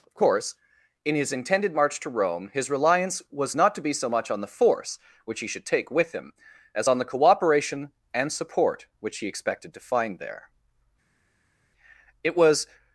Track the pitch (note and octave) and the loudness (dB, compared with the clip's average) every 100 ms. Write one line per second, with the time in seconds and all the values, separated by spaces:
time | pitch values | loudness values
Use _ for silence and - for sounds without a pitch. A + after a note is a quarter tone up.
0 | _ - F#3 G2+ - - _ _ _ _ | _ 2 2 2 -2 -14 _ _ _ _
1 | - D3+ C3 C3 B2+ F#3+ G3+ D3+ D3 - | -2 -2 -2 -6 0 0 0 2 0 0
2 | D#3 A#2 F#2+ F2 G2 C#3 B2+ C#3 D3+ F3+ | -6 0 0 -2 -4 -6 -4 0 2 2
3 | F#3 F#3 - C#3+ C3+ C#3+ G3 G#3 D#3 C#3+ | 0 -8 -12 -6 -4 2 2 2 -4 -4
4 | B2 A#2 - G#2 G2+ - A#3 - - - | -2 -2 -2 -6 -6 2 2 2 -4 -16
5 | _ _ - A2 G#2+ G2 - D3 - C#3+ | _ _ -12 -10 -8 -10 -2 -2 0 -2
6 | E3 F2+ C2+ _ - - _ G#2 B2+ B2+ | -2 -4 -14 _ -20 -20 _ -2 0 0
7 | B2 B2+ D#3 D#3 E3+ D3 - C#3 C#3+ _ | -2 4 4 6 4 2 0 -10 -12 _
8 | _ A#2+ C#3+ - - - B2+ - - _ | _ -4 -4 -6 -6 0 0 0 -16 _
9 | G#2+ - G#2 - - G2 - F#2+ - B2 | -10 -8 -10 -6 -6 -6 -12 -20 -4 -4
10 | A2+ F2 A1+ G1+ - _ _ _ _ _ | -4 -8 -12 -14 -18 _ _ _ _ _
11 | _ _ _ _ _ _ _ _ _ - | _ _ _ _ _ _ _ _ _ -20
12 | _ _ D#3+ E3+ D#3+ D3 - _ _ | _ _ -4 4 4 4 -2 _ _